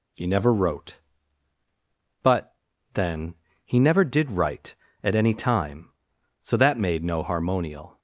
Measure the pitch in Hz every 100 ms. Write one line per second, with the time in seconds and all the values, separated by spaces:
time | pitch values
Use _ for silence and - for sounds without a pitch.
0 | _ - 90 98 117 110 90 73 - -
1 | _ _ _ _ _ _ _ _ _ _
2 | _ _ 131 120 - _ _ _ _ -
3 | 87 80 80 - _ _ _ 123 139 165
4 | 160 147 143 92 78 - - - _ _
5 | 104 107 113 110 127 113 73 73 - _
6 | _ _ _ _ - 110 135 131 92 82
7 | 85 82 78 85 87 95 80 73 76 _